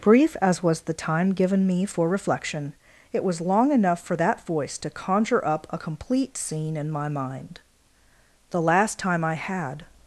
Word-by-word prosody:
Brief 255 +10 +7
as 185 -2 +3
was 160 -2 +2
the 165 -1 -5
time 160 +5 +1
given 190 0 +3
me 185 +1 +1
for 170 -5 0
reflection, 155 -6 -2 0.4
it - - -1
was 180 -3 -1
long 200 - +3
enough 180 -10 +3
for 175 - -3
that 170 0 0
voice 155 -6 -3
to 155 - -6
conjure 210 +9 +1
up 155 +1 -1
a - - -5
complete 245 +12 -3
scene 155 0 -4
in 150 +1 -4
my 145 0 -3
mind. 135 -3 -7 0.9
The 175 - 0
last 185 +7 +3
time 175 -3 0
I 160 0 0
had 170 0 -6
175 Hz, 180 wpm, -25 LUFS, 155-195 Hz, 0.9 s, Brief